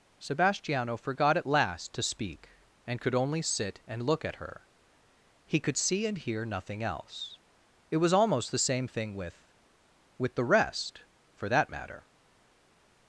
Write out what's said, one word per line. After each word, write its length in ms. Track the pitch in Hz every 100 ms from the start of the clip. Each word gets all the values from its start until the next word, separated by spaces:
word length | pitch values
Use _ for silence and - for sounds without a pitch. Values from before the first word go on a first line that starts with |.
| _ _
Sebastiano 800 | - 143 185 202 - 139 120 117
forgot 400 | - 131 147 160
at 80 |
last 480 | 131 147 110 82 -
to 80 | -
speak, 480 | - - 101 71 - - _ _ -
and 120 | 123
could 140 | 127
only 300 | 123 131 160
sit 380 | 160 - 101 -
and 160 | - 117
look 240 | 120 156
at 120 | 95 -
her. 300 | - - _ _ _ _ _ _ _ _
He 140 | _ 160
could 180 | - 135
see 300 | - 190 220
and 100 | 196
hear 260 | 123 110
nothing 380 | 113 95 - 104
else. 560 | 113 80 - - - - _ _ _ _ _
It 60 | 160
was 160 | 170
almost 360 | 185 220 135 -
the 100 | 123
same 280 | - 127 127
thing 280 | 117 110
with 300 | 98 85 - _ _ _ _ _ _ _ -
with 160 | 123
the 120 | -
rest, 560 | 120 208 67 - - - - _ _
for 140 | _ 101
that 200 | 131 -
matter. 380 | 71 - - _ _ _ _ _ _ _ _ _ _